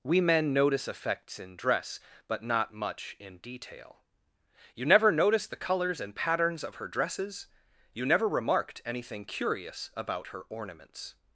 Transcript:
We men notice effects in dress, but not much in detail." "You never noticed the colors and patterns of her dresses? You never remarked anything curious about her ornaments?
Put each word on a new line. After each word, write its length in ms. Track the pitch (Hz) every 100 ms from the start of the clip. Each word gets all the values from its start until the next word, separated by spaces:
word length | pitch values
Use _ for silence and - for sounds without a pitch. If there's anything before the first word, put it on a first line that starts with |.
We 160 | 127 180
men 320 | 170 165 156
notice 360 | 139 143 139 -
effects 520 | - 120 98 - -
in 160 | 92
dress, 440 | 92 127 113 - - - - _
but 160 | 110
not 300 | 117 117 107
much 420 | 107 104 90 - -
in 180 | 98 92
detail." 640 | 120 123 - 64 - - _ _ _ _ _ _ -
"You 100 | -
never 280 | 135 202 214
noticed 400 | 156 196 214 -
the 120 | -
colors 380 | - 185 180 170
and 140 | 104
patterns 480 | 104 - 165 170 165
of 140 | - -
her 100 | -
dresses? 580 | 117 165 - 202 196 - _ _ _ _
You 100 | 110
never 240 | 127 175 214
remarked 540 | 147 113 170 - -
anything 420 | 123 123 120 107
curious 680 | 101 - 240 113 85 - -
about 340 | - 110 92 -
her 120 | 95 -
ornaments? 680 | 113 104 82 73 - - _ _